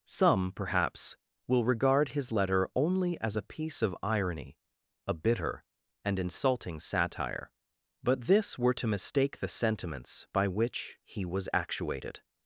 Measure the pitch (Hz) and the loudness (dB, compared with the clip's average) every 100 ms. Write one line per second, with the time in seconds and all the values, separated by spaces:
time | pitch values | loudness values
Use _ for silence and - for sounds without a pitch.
0 | - - 185 110 92 95 95 92 85 - | 0 4 4 4 0 -4 -2 0 0 0
1 | - - _ _ - 123 113 117 135 135 | -4 -6 _ _ 0 2 2 2 4 4
2 | 151 147 127 110 95 95 95 - 160 185 | 2 -2 -2 0 2 2 2 0 0 0
3 | 180 175 110 107 - - 160 - 104 90 | -2 -2 -2 -2 -6 -8 -4 0 0 -2
4 | 101 110 92 80 67 - _ _ _ _ | -2 0 0 -4 -8 -16 _ _ _ _
5 | - 82 110 113 78 - _ _ _ _ | -6 -2 0 0 -2 -4 _ _ _ _
6 | 101 95 87 - 135 127 - 80 - 92 | -2 -2 0 2 2 0 -4 -4 -2 0
7 | 87 - 64 50 - _ _ _ _ _ | 0 -2 -4 -6 -10 _ _ _ _ _
8 | 120 135 123 202 208 - 123 127 117 104 | 0 0 4 4 4 2 2 2 0 2
9 | - 139 135 - - - 113 110 87 69 | 2 2 0 -2 -2 2 2 0 -4 -6
10 | - - - 98 98 92 117 - - - | -4 -4 0 0 2 2 0 -2 -10 -14
11 | _ - 90 95 92 92 85 - 80 69 | _ -6 -2 -2 0 -2 -2 -4 -4 -4
12 | - - _ _ | -8 -12 _ _